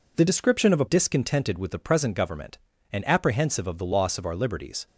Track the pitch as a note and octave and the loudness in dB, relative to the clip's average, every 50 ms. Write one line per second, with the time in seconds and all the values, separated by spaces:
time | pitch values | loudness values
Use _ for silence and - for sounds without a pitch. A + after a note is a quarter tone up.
0 | _ _ _ - E3 F3 F#3 - - B3+ B3 - - G#3 F#3 D3 C3 - E3 F#3 | _ _ _ 2 4 4 4 2 2 2 2 4 4 4 4 4 2 2 2 2
1 | - - - C#3+ A#2 - - C#3+ B2+ - F#2 E2+ F#2+ F2+ - F2 _ - D#3+ D#3+ | 2 2 0 -2 0 0 -2 -2 0 -2 -4 -4 -4 -6 -6 -8 _ 0 0 2
2 | D3 A#2+ F#2 G2+ F#2+ E2 E2 D2+ D2+ - - _ _ _ _ _ _ _ - G2+ | 2 -2 -2 -2 -2 -2 -4 -12 -12 -14 -16 _ _ _ _ _ _ _ -6 -4
3 | - - D#3+ F#3 - D#3+ G#2 B2+ D#3+ D3 - - F2+ F#2 E2+ E2+ F#2+ F2+ F#2+ G2 | 0 2 0 2 2 0 0 2 0 0 -2 -4 -4 -6 -6 -4 -4 0 2 2
4 | F#2+ F2+ - - F2+ F2 E2 F2+ A#2+ B2 F#2+ D2 C#2+ G1+ G1+ - - _ _ | 2 0 -2 -4 -6 -6 -4 -2 -2 -4 -4 -8 -10 -10 -12 -12 -12 _ _